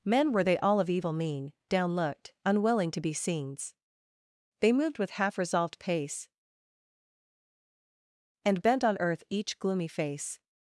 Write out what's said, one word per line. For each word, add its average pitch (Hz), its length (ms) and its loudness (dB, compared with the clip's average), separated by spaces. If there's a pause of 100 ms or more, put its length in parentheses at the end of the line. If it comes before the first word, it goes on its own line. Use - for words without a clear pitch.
Men 269 280 2
were 202 120 2
they 180 160 4
all 208 200 4
of 180 100 0
evil 175 240 -2
mien, 147 400 -4 (160)
Down 180 260 2
looked, 160 380 -4 (100)
unwilling 202 480 2
to 156 100 -6
be 156 120 -2
seen;' 147 420 -4 (1040)
They 220 140 4
moved 294 240 0
with 196 140 -2
half 202 260 0
resolved 170 400 0
pace, 160 500 -4 (2250)
And 196 160 2
bent 247 240 2
on 202 140 2
earth 170 320 -2
each 202 300 -4
gloomy 190 280 -2
face. 147 520 -6 (200)